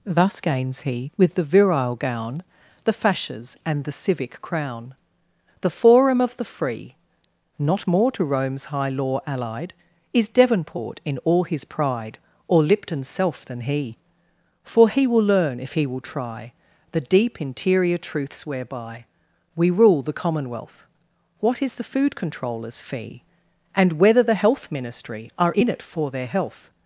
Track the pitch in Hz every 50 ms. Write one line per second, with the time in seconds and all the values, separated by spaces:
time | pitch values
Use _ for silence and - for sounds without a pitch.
0 | _ 214 165 170 180 196 - - - 170 139 131 131 131 127 - - 139 123 120
1 | 127 147 _ - 185 170 - 185 165 143 160 196 202 190 170 143 127 123 123 117
2 | - 131 120 117 113 117 127 165 - _ _ _ _ _ _ _ _ 226 214 -
3 | - 208 - - - - 120 113 120 - - _ _ 160 151 147 135 147 143 -
4 | - - 175 - 135 - - - - - 175 160 147 135 120 117 117 127 131 _
5 | _ _ _ _ _ _ _ _ _ _ _ _ - 180 - - - 233 240 254
6 | 269 269 262 247 254 240 - - 233 - - - 160 131 117 107 - 120 _ _
7 | _ _ _ _ _ _ _ _ _ _ _ - 143 147 185 202 - 190 175 185
8 | 220 262 - - 180 139 139 131 135 135 135 139 - - 147 139 139 135 135 135
9 | 135 131 131 131 - 147 139 127 123 113 110 117 160 180 - _ _ _ _ _
10 | _ _ - 240 214 - _ 247 254 247 240 185 151 - - 127 113 107 - -
11 | _ 151 135 127 _ 165 170 180 170 - 175 139 - _ - - 151 139 127 117
12 | 110 110 - _ _ _ _ _ _ - 180 165 151 151 202 208 - - 170 139
13 | 131 - - - 190 175 - - - - 127 120 113 135 143 147 143 113 107 _
14 | _ _ _ _ _ _ _ _ _ _ _ _ _ - - 226 226 214 - 277
15 | 269 247 233 226 214 202 202 190 170 143 123 120 127 135 - 165 147 131 127 131
16 | - - - 147 127 117 113 113 110 120 _ _ _ _ _ _ _ _ - 165
17 | 131 _ 185 196 226 240 _ - 156 135 127 - - 190 185 185 180 175 175 165
18 | - - - 156 139 135 - - - 156 139 127 127 - 135 123 117 113 113 117
19 | 120 _ _ _ _ _ _ _ _ _ _ 165 170 180 175 185 233 220 175 143
20 | 120 151 151 - - 170 160 151 139 123 120 110 - - - - - _ _ _
21 | _ _ _ _ _ _ _ _ - 220 254 - 277 254 - - - - - 269
22 | 277 285 - - - 156 - - - 123 117 113 113 113 - - - - - 120
23 | 107 107 - 123 _ _ _ _ _ _ _ _ _ _ - 196 190 180 160 151
24 | 185 214 220 247 233 233 220 180 - 214 277 - - - 156 135 123 120 117 -
25 | - - 113 107 113 - _ - - 170 175 208 247 240 175 - - - - 165
26 | 151 135 123 131 127 120 - 196 160 107 - - - _ _ _ _